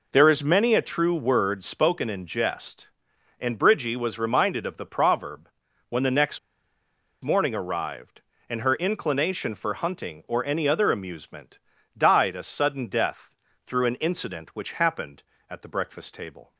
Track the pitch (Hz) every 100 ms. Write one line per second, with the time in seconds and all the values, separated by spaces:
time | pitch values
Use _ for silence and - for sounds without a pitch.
0 | _ 135 151 147 143 185 240 214 - -
1 | 170 170 120 123 98 101 - - 165 175
2 | 120 98 87 113 107 - - - - _
3 | _ _ _ _ 123 110 170 196 120 123
4 | 120 110 113 127 196 135 95 - 98 -
5 | 165 156 80 76 _ _ _ _ _ 120
6 | 135 131 147 - _ _ _ _ _ _
7 | _ _ 131 190 156 107 90 87 78 65
8 | 60 - _ _ _ 117 127 131 180 214
9 | 160 135 170 185 123 101 107 101 175 185
10 | 90 78 - 120 139 156 147 170 202 117
11 | 92 82 - 78 64 - _ _ _ 110
12 | 156 180 104 90 - - 143 139 113 117
13 | 90 - - _ _ _ - 127 123 127
14 | 160 175 107 87 80 - 101 - 170 -
15 | 73 71 _ _ _ 92 82 98 90 -
16 | - - 82 71 55